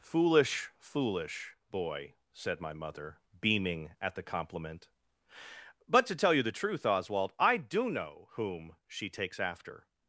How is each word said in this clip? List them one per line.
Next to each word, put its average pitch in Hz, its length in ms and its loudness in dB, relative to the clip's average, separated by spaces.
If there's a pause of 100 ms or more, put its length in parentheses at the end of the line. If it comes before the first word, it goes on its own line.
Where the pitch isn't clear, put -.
Foolish, 160 760 4
foolish 98 760 -4 (140)
boy," 76 460 -4 (180)
said 87 260 -4
my 78 140 -6
mother, 78 460 -10 (200)
beaming 90 600 0
at 95 140 -4
the 90 80 -8
compliment;" 80 640 -8 (1000)
but 247 200 6
to 190 80 -4
tell 175 180 6
you 139 100 4
the 113 80 2
truth, 196 340 -4
Oswald, 98 540 2
I 233 180 4
do 185 320 -2
know 85 420 -6
whom 85 440 -6 (120)
she - 220 -10
takes - 300 -8
after. 90 460 -6 (240)